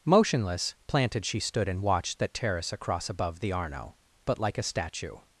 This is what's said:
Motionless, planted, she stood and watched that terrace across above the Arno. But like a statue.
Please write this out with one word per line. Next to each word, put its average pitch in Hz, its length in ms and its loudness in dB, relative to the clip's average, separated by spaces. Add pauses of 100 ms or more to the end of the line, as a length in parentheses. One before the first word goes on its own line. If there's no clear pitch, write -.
Motionless, 135 680 4 (140)
planted, 123 380 2
she - 140 -2
stood 101 300 0
and 92 140 -2
watched 95 340 2
that - 160 -2
terrace 92 400 -2
across - 340 -4
above 85 320 -4
the 104 120 -2
Arno. 76 440 -6 (300)
But 131 140 0
like 104 180 0
a 123 60 -4
statue. - 540 -6 (240)